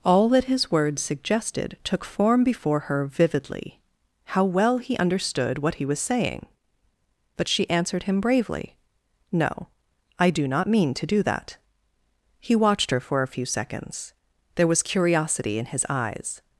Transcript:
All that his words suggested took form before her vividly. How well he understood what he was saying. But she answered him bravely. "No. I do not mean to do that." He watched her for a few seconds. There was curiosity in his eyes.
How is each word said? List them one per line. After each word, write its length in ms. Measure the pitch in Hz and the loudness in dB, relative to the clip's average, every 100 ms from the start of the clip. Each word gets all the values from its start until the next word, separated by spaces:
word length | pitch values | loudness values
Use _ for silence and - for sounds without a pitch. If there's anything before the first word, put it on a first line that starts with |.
All 260 | 190 185 226 | 4 4 6
that 160 | 262 | 4
his 260 | 254 262 - | 4 -2 2
words 300 | 160 151 143 | 0 0 -2
suggested 760 | - 143 - 220 - - - - | -6 -6 -2 -2 -2 -6 -8 -8
took 200 | - - | -6 -4
form 400 | - - 208 247 | -4 0 4 4
before 380 | 254 233 151 147 | 2 0 0 -2
her 240 | - 143 | 0 -4
vividly. 760 | 139 - 165 143 - - - _ _ _ _ _ | -2 2 2 2 -4 -12 -12 _ _ _ _ _
How 180 | - 190 | -4 0
well 360 | 190 180 226 247 | 2 2 2 0
he 180 | 240 247 | -2 0
understood 640 | 180 185 - - 120 139 | 0 0 -2 -2 -2 0
what 160 | 143 | -2
he 100 | - | -2
was 140 | 135 143 | -4 -2
saying. 480 | - 247 147 60 - _ _ _ _ _ _ _ _ - | -2 0 -2 -4 -14 _ _ _ _ _ _ _ _ -6
But 100 | - | -4
she 220 | - 190 | -2 0
answered 340 | 170 175 180 | 0 0 -4
him 160 | - 196 | -2 -2
bravely. 560 | 220 262 214 73 - _ _ _ _ _ _ | 2 0 0 -8 -10 _ _ _ _ _ _
"No. 360 | 175 151 - - _ _ _ _ - | 0 0 -2 -14 _ _ _ _ 2
I 120 | 180 | 2
do 180 | 156 139 | 2 0
not 200 | 135 190 | 0 2
mean 260 | 220 151 | 2 2
to 100 | - | 0
do 160 | 151 208 | -2 0
that." 340 | 180 - - - _ _ _ _ _ _ _ _ | 0 -4 -8 -20 _ _ _ _ _ _ _ _
He 160 | - | 0
watched 360 | 226 214 202 - | 2 4 2 0
her 100 | 127 | -2
for 220 | - 139 | 0 -2
a 60 | 131 | -2
few 160 | - | -4
seconds. 680 | 123 117 107 110 - - - _ _ _ _ - | -4 -4 -6 -10 -10 -14 -16 _ _ _ _ 0
There 120 | 170 | 2
was 140 | 165 | 2
curiosity 800 | - 196 175 165 156 - 113 107 | 0 0 2 2 0 -4 -2 -4
in 100 | 117 | -4
his 180 | 135 - | -6 -4
eyes. 540 | 135 113 - - - _ | -2 -4 -6 -12 -14 _